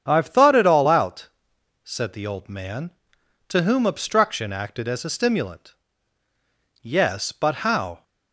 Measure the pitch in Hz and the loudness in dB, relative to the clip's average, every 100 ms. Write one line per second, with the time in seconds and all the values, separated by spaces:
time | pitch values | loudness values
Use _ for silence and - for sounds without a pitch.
0 | - 156 156 - 285 262 180 151 139 165 | 2 0 2 4 6 6 6 4 4 2
1 | 92 - - _ _ _ _ _ - - | 2 -6 -20 _ _ _ _ _ -16 -8
2 | 113 107 104 98 - 98 95 110 170 _ | -8 -6 -8 -8 -10 -12 -10 -10 -10 _
3 | _ _ _ _ _ 180 170 262 226 - | _ _ _ _ _ 0 2 2 0 -2
4 | - 220 214 - 107 98 104 - 117 123 | -2 0 0 -2 -8 -6 -8 -8 -6 -6
5 | 160 - 240 214 98 82 - _ _ _ | -8 -4 -2 -2 -4 -10 -20 _ _ _
6 | _ _ _ _ _ _ _ _ 117 160 | _ _ _ _ _ _ _ _ -4 0
7 | 147 98 - - 151 143 220 214 92 85 | 0 -2 -10 -2 -2 -2 -2 -2 -4 -10
8 | _ _ _ | _ _ _